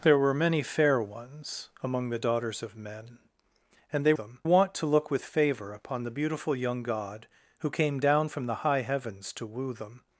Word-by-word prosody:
There 150 -3 +8
were 140 0 +4
many 160 +1 +2
fair 145 -4 +4
ones 120 +7 -8
among 125 -1 -2
the 120 - -2
daughters 115 -1 -1
of 115 -1 -9
men, 110 +2 -13 0.7
and 145 -1 0
they 155 +1 +7
them 120 -5 -4
wont 185 +4 +5
to 160 - -1
look 150 0 +3
with 135 - 0
favor 135 -10 0
upon 120 +4 -7
the 120 - -5
beautiful 150 +2 -2
young 125 -1 -2
god 110 -2 -5 0.3
who 150 - -2
came 145 -2 0
down 150 +2 +4
from 145 -4 -5
the 115 -2 -2
high 140 0 +2
heavens 120 -7 -5
to 115 - -7
woo 125 +4 -6
them. 110 +2 -13
130 Hz, 195 wpm, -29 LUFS, 115-150 Hz, 0.7 s, There